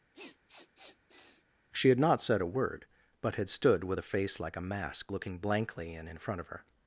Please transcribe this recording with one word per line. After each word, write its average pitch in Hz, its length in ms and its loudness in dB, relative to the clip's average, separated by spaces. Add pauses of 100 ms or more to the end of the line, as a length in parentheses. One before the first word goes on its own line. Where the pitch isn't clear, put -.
(1700)
She - 160 6
had 123 100 8
not 127 240 4
said 107 200 2
a 87 40 2
word, 104 380 -4 (380)
but 117 140 0
had 101 120 -2
stood 101 340 4
with 92 180 -2
a 85 40 -6
face - 380 -2
like 82 160 -6
a 87 60 -6
mask 92 500 -6
looking 95 280 -6
blankly 101 560 -2
in 80 140 -12
in 82 100 -12
front 95 220 -6
of 82 80 -10
her. - 160 -14 (240)